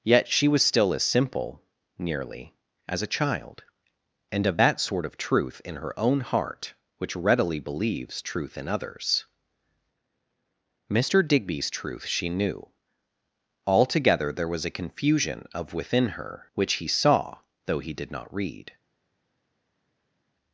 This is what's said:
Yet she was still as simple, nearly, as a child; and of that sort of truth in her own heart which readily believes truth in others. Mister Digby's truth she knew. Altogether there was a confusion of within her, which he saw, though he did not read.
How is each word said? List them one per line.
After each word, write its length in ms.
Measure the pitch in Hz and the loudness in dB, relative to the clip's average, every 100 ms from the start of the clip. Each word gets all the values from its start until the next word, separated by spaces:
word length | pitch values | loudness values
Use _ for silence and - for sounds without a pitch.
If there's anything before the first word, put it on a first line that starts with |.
Yet 240 | 110 120 - | 6 6 6
she 200 | - 147 | 2 4
was 160 | 147 | 4
still 300 | - 117 101 | 4 4 2
as 100 | 73 | 2
simple, 580 | - 120 131 - 58 76 _ _ _ - | 2 2 2 -2 -6 -8 _ _ _ -6
nearly, 560 | 87 73 62 55 62 _ _ _ - | -2 -2 -4 -10 -14 _ _ _ -6
as 140 | 90 | -6
a 120 | 107 | -4
child; 500 | - 147 92 57 - - _ _ _ _ _ _ | -2 -2 -2 -6 -20 -20 _ _ _ _ _ _
and 160 | 101 98 | 0 0
of 100 | |
that 240 | 87 127 - | 4 2 2
sort 260 | - 95 | -2 -2
of 120 | 78 - | -4 -8
truth 440 | - 120 65 - | 0 0 0 -8
in 120 | - 76 | -12 -8
her 220 | 71 - | -8 0
own 220 | 120 139 | 0 0
heart 520 | 120 113 76 - - - _ _ | 0 -2 -2 -8 -14 -16 _ _
which 160 | 90 | -6
readily 440 | 90 90 123 87 78 | 0 2 4 2 -2
believes 640 | 71 73 113 76 62 - | -4 -2 -2 -2 -6 -10
truth 360 | - 87 67 - | -6 -6 -6 -8
in 120 | 71 | -4
others. 560 | 104 - - - - - _ _ _ _ _ _ _ _ _ _ _ _ _ _ _ _ | -4 -6 -8 -4 -4 -4 _ _ _ _ _ _ _ _ _ _ _ _ _ _ _ _
Mister 320 | 107 131 196 | 0 4 4
Digby's 480 | 156 143 95 76 - | 4 2 2 -4 -4
truth 360 | - 78 60 | -6 -8 -8
she 240 | - - 87 | -6 -4 -2
knew. 400 | 90 101 52 50 _ _ _ _ _ _ _ _ _ - | 0 0 -2 -12 _ _ _ _ _ _ _ _ _ 2
Altogether 640 | 95 127 165 123 80 73 | 4 4 4 4 2 0
there 180 | 71 82 | -2 -4
was 160 | 85 | -2
a 60 | 85 | -4
confusion 760 | - 85 - 143 151 78 57 - | -6 -10 -2 0 0 -2 -6 -8
of 200 | 85 82 | -8 -6
within 360 | 85 73 123 120 | -6 0 2 2
her, 400 | - 50 - - | -2 -12 -14 -8
which 200 | - 95 | -2 0
he 120 | - 80 | 0 -2
saw, 520 | - 147 127 - - _ _ | 2 4 4 2 -12 _ _
though 140 | - 78 | -4 -4
he 140 | 73 | -4
did 180 | 73 71 | -8 -6
not 220 | 69 57 | -8 -6
read. 400 | 98 92 52 - _ _ _ _ _ _ _ _ _ _ _ _ _ _ _ _ _ _ | -4 -4 -6 -18 _ _ _ _ _ _ _ _ _ _ _ _ _ _ _ _ _ _